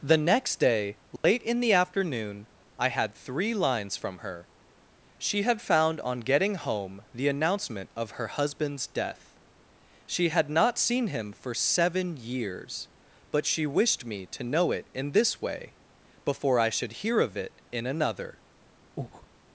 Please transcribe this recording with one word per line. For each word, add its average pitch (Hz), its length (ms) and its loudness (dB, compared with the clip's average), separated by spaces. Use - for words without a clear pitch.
The 147 140 4
next 170 420 2
day, 107 380 2
late - 320 2
in 240 160 0
the 240 140 4
afternoon, 127 760 0
I 127 100 2
had 120 240 0
three 180 400 -2
lines 127 440 0
from 95 220 -6
her: 90 300 -10
she 202 240 -2
had 226 180 0
found 160 400 2
on 123 200 -2
getting 156 340 2
home 101 480 -4
the 131 140 -2
announcement 143 680 -2
of 113 220 -6
her 120 80 -4
husband's 147 600 -4
death. - 500 -6
She 170 220 0
had 156 200 2
not 175 300 2
seen 247 260 2
him 117 280 -4
for 120 200 -8
seven 175 640 0
years, 113 720 -6
but 147 160 0
she 156 220 0
wished 180 360 2
me 104 220 -6
to - 180 -10
know 143 280 2
it 92 240 -2
in 139 160 -4
this 208 280 2
way 90 380 -6
before 135 320 2
I 113 140 4
should 110 340 -4
hear 233 140 2
of 104 180 0
it - 240 -8
in 117 140 -4
another. 123 560 -2